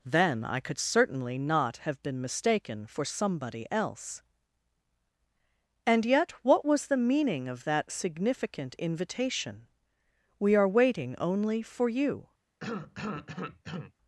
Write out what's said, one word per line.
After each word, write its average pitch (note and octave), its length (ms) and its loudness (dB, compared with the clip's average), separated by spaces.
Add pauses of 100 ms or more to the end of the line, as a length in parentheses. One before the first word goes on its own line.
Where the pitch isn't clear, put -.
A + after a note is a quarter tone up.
Then C3+ 380 2
I B2 160 -4
could C#3+ 200 -8
certainly C3 580 0
not C#3 400 0
have D3 240 -6
been C3 200 -4
mistaken B2+ 680 -2
for - 180 -6
somebody C3 640 -4
else. - 520 -4 (1600)
And A3+ 200 4
yet C4+ 280 4 (100)
what C#4 220 6
was D4 220 2
the C#4 100 2
meaning A#3+ 520 2
of B2 160 -8
that D3+ 280 0
significant F#3 840 -4
invitation: E3 920 -6 (680)
"We G#3 160 4
are G3+ 140 6
waiting F#3+ 480 2
only G#3 460 0
for A#3+ 260 -2
you? C4 400 -2 (1800)